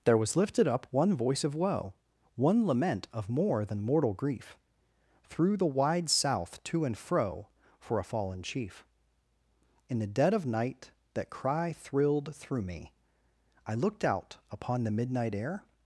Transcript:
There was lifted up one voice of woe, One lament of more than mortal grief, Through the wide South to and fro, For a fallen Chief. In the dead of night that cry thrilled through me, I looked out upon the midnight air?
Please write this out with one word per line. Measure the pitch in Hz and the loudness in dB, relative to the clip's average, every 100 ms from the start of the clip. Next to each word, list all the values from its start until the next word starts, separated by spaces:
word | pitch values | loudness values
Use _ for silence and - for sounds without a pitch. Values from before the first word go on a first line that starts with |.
There | - 113 | 6 4
was | 110 | 4
lifted | 160 208 - 170 | 0 2 2 2
up | 117 - | 2 0
one | 131 185 | 2 2
voice | 147 120 139 | 2 0 0
of | 151 | -2
woe, | 151 190 139 - - _ _ _ | -2 -2 -2 -6 -14 _ _ _
One | - 139 226 | 0 4 4
lament | 214 123 170 104 - | 4 2 2 -2 -4
of | 117 95 | -8 -4
more | 127 202 120 | 0 0 0
than | 104 104 | -2 -4
mortal | 107 156 131 | 0 2 2
grief, | 92 139 127 - - _ _ _ _ _ _ | 0 -2 -4 -10 -20 _ _ _ _ _ _
Through | _ - 175 208 | _ 2 2 4
the | 175 | 2
wide | 135 143 175 165 | 4 4 2 2
South | - 143 107 85 - | 2 2 0 -2 -10
to | - 170 | -4 0
and | 143 104 | 0 -2
fro, | - 175 104 78 - _ _ _ | 0 0 0 -4 -12 _ _ _
For | - 110 | -2 -2
a | |
fallen | 90 113 98 92 | 0 -4 -4 -6
Chief. | 90 139 101 - - _ _ _ _ _ _ _ _ _ _ | -6 -6 -6 -12 -20 _ _ _ _ _ _ _ _ _ _
In | 117 | -4
the | 104 | -2
dead | 101 156 | 2 2
of | 214 | 2
night | 143 113 123 - - _ _ | 0 -2 -2 -6 -20 _ _
that | 113 - | -8 -8
cry | - 131 151 170 | -4 -2 -2 -4
thrilled | 156 - 139 147 147 143 | -8 -4 2 2 2 -4
through | 147 - 131 | -14 -6 -4
me, | 92 85 - _ _ _ _ _ _ _ - | -4 -8 -14 _ _ _ _ _ _ _ -6
I | |
looked | 110 196 214 | -2 -2 0
out | 160 98 - - _ | 0 0 -4 -20 _
upon | 104 - 123 | -10 -4 -2
the | 113 | 0
midnight | 107 123 127 113 | -2 -2 -2 -2
air? | 101 120 196 _ _ | -4 -6 -8 _ _